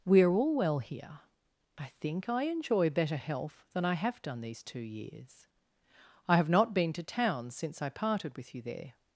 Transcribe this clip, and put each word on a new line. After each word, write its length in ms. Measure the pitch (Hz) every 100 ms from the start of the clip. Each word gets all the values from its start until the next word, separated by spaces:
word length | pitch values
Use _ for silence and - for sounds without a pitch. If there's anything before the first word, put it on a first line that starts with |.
"We 180 | - 190
are 80 | 180
all 240 | 185 294
well 240 | 294 175 147
here. 400 | - 139 - 151 _ _ _ _ _ -
I 120 | 135 _
think 280 | 151 170 208
I 180 | 240
enjoy 440 | 302 330 - 208 165
better 280 | 147 156 151
health 480 | - 135 147 - _
than 120 | 180
I 80 | 175
have 260 | 170 220 240
done 180 | 151 120
these 220 | 113 117
two 180 | - 127
years. 640 | 113 107 107 110 127 - _ _ _ _ _ - - - -
I 100 | 175
have 120 | 156
not 240 | 175 226
been 180 | 185 165
to 100 | 156
town 480 | 160 - 233 135 120
since 320 | - 156 -
I 60 | 143
parted 460 | - 220 214 151
with 200 | 127 120
you 80 | 127
there. 320 | 117 - 131 _ _